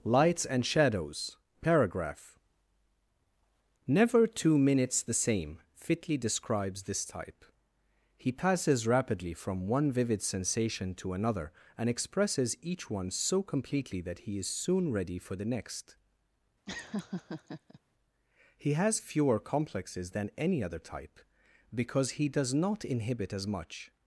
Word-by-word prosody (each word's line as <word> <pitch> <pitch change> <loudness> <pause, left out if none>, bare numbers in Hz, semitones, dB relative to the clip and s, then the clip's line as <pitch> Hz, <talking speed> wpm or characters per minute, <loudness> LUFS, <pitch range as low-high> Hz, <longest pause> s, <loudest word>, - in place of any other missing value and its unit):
Lights 155 +10 +5
and 125 -2 0
Shadows 115 - +2 0.2
paragraph - - +1 1.5
"Never 230 - +7
two 165 -8 +3
minutes 135 -2 +4
the 115 - -4
same" 90 -10 +1 0.2
fitly 165 -2 -1
describes 105 -5 -2
this 100 +1 -2
type. - - -12 0.7
He 130 - -1
passes 155 -5 +2
rapidly 110 -9 +1
from 95 +1 -5
one 140 +6 +3
vivid 120 -5 0
sensation 95 0 -1
to 95 +1 -6
another 95 -5 -2 0.3
and 115 - -1
expresses 130 - +1
each 175 +1 -6
one 95 -3 -4
so 185 - +2
completely 135 - -3
that 85 0 -10
he 100 -2 -5
is 95 - -4
soon 180 -3 +1
ready 90 -4 -3
for 95 +1 -9
the 100 - -7
next. 115 -4 -6 2.6
He 145 - -1
has 215 +8 +3
fewer 145 - +2
complexes 95 - -4
than 105 +1 -5
any 175 +3 +1
other 85 -2 -6
type - - -14 0.5
because 130 +2 -1
he 150 -1 +2
does 135 -2 0
not 195 +9 0
inhibit 115 -5 -3
as 100 -1 -4
much. 95 -7 -7
120 Hz, 125 wpm, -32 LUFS, 95-150 Hz, 2.6 s, Never